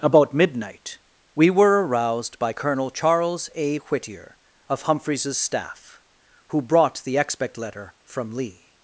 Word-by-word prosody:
About 150 -2 +6
midnight 140 -7 -1 0.4
we 160 +4 +6
were 200 0 +5
aroused 115 -3 -2
by 120 -2 -2
Colonel 135 0 -2
Charles 170 +4 0
A. 150 -2 -2
Whittier - - -7 0.3
of - - -3
Humphreys's 145 -3 -1
staff, - - -4 0.5
who 150 - -1
brought 160 +5 +3
the 135 +1 -2
expect 135 -4 -2
letter 100 -4 -11
from 125 -4 -8
Lee. 110 -8 -9
140 Hz, 135 wpm, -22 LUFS, 120-160 Hz, 0.5 s, About